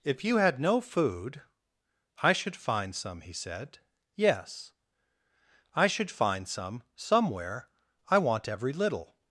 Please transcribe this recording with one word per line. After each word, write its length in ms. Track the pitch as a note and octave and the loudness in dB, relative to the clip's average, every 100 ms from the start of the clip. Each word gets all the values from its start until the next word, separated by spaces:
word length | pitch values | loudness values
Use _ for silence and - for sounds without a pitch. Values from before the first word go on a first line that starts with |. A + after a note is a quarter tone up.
"If 200 | C#3+ C3+ | -4 -2
you 140 | G#3+ A#3 | 2 4
had 220 | F#3+ C3 | 4 4
no 220 | E3 A#3+ | 2 2
food" 600 | - F3 C#3+ F2+ G#2 C#3+ _ _ _ _ _ _ _ - | 0 0 0 0 -10 -12 _ _ _ _ _ _ _ 0
"I 100 | D#3 | 2
should 220 | F#3 - | 2 -2
find 400 | - - A2 F#2+ | -6 -2 -2 -2
some" 260 | - G#2 E2+ | -8 -10 -10
he 120 | F2 | -12
said 460 | E2+ F2 F2 C#3 - _ _ _ | -12 -10 -10 -10 -18 _ _ _
"Yes! 580 | - G#3 G#2 - - - _ _ _ _ _ _ _ _ _ _ | 0 2 2 -6 -16 -18 _ _ _ _ _ _ _ _ _ _
I 140 | D3+ F#3+ | 2 2
should 220 | - G3 | 2 -6
find 380 | - G#2+ F#2+ F2+ | 0 0 0 -6
some, 360 | - F#2 A#2 _ | -8 -8 -10 _
somewhere! 760 | - - A3 G#3+ F#2+ F2 A2+ - _ _ _ - | -16 2 4 4 -2 -6 -8 -12 _ _ _ 2
I 80 | G3 | 4
want 320 | D3 A2 - | 4 0 -2
every 240 | G2+ B2+ | -4 -4
little." 420 | D3+ G#3 G#2+ - _ _ | -2 -2 -2 -8 _ _